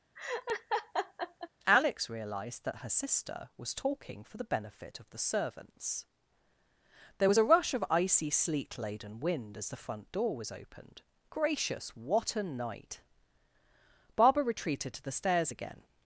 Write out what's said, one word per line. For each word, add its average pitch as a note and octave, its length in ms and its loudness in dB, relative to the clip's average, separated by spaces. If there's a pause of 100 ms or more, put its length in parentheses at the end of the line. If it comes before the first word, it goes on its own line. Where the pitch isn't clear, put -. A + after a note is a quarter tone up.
(1700)
Alex B3 420 4
realized G#2+ 540 -6
that - 140 -4
her - 120 -8
sister - 680 -4
was - 180 -8
talking - 500 -6
for - 140 -14
the A#3+ 60 -8
benefit G#2+ 540 -4
of - 120 -16
the A2 80 -12
servants. - 880 -4 (1120)
There G3 100 8
was G3+ 100 8
a A3 60 8
rush D#4 300 6
of A3 160 0
icy, E3+ 400 4
sleet - 500 0
laden G#2+ 400 -6
wind, B2 380 -2
as A2 100 -6
the - 100 -6
front G#2+ 360 -8
door G3 240 0
was A2+ 160 -8
opened. - 480 -16 (280)
"Gracious, - 680 -2
what D3+ 400 0
a G#3 60 0
night!" A#2+ 580 -6 (1120)
Barbara C4 300 8
retreated D#3+ 480 -2
to - 100 -12
the C3+ 80 -6
stairs F3 400 0
again. - 360 -10 (200)